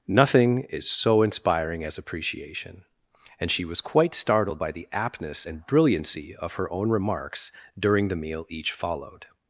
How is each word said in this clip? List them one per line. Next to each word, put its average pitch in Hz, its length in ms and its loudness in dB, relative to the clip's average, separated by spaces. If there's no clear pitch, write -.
Nothing 123 600 6
is - 200 -6
so 110 320 4
inspiring 82 640 0
as 78 140 -8
appreciation, 82 880 -10
and 85 120 -2
she - 120 -2
was 85 180 -6
quite 170 340 2
startled 101 440 2
by 80 140 -4
the 80 220 -10
aptness 87 520 -6
and 80 240 -10
brilliancy 98 720 2
of - 180 -8
her 92 180 -4
own 101 180 0
remarks 95 600 -2
during 101 300 4
the 92 60 -2
meal 80 340 -6
each 80 220 -6
followed. 76 540 -6